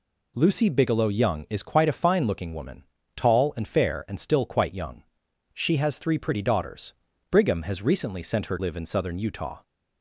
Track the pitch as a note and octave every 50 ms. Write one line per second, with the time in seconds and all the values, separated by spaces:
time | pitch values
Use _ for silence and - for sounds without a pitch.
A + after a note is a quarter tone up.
0 | _ _ _ _ _ _ _ A#2+ C#3+ G3+ - - A#3 G3 C3+ C3 C3 A#2 A#2 A2
1 | A2 G#2+ G2+ G#2 A#2+ G2+ D#2+ D#2 - _ G#2+ G2+ - - - D#3 D#3+ D#3 C3+ -
2 | - E3+ F#3 F#3 D3 G#2 F#2+ - F#2 E2 D#2+ D#2 C#2 C2+ B1+ - - _ _ _
3 | _ _ _ - - A#2+ A2+ A#2+ C#3 D3 - B2+ G#2+ - - E3 B2 E2+ D2 C#2+
4 | - - G2 - - - D3+ C#3 B2 - - A2+ G2 - F#2+ F#2+ E2+ C2 B1 -
5 | _ _ _ _ _ _ _ _ _ _ _ - - - E3 C3+ D3 D3+ C#3+ -
6 | - E3 D#3+ D3 - - C3+ G#2 G2 A#2+ A2 F#2+ E2 - - - - - _ _
7 | _ _ _ _ _ _ - G3 A3+ B2+ F#2+ E2+ D#2+ G2 G2 F2 G2 B2 G3 -
8 | - A#2 F#2+ F2+ E2+ - - G#2+ F#2 - F#2+ E2 F#2 F2 D#2 E2+ E2 - - G2+
9 | F2 F2+ F2 F2 G#2+ G#2+ - - E2 C2+ - - _ _ _ _ _ _ _ _